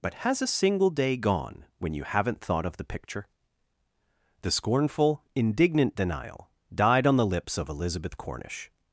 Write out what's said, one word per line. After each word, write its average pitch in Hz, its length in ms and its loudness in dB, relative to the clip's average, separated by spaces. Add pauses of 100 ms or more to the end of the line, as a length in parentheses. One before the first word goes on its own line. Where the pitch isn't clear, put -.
But - 140 -6
has 254 260 -2
a 254 60 -2
single 196 420 2
day 135 280 0
gone 92 480 0 (120)
when 82 160 -2
you 73 100 -4
haven't 104 400 -2
thought 82 240 -2
of 87 120 -6
the - 80 -10
picture?" - 420 -10 (1120)
The 90 100 -2
scornful, 147 720 2 (120)
indignant 135 600 2
denial 85 540 -4 (240)
died 117 320 4
on 139 120 6
the 120 80 4
lips 90 320 -2
of 78 100 -4
Elizabeth 82 500 -6
Cornish. - 540 -12 (220)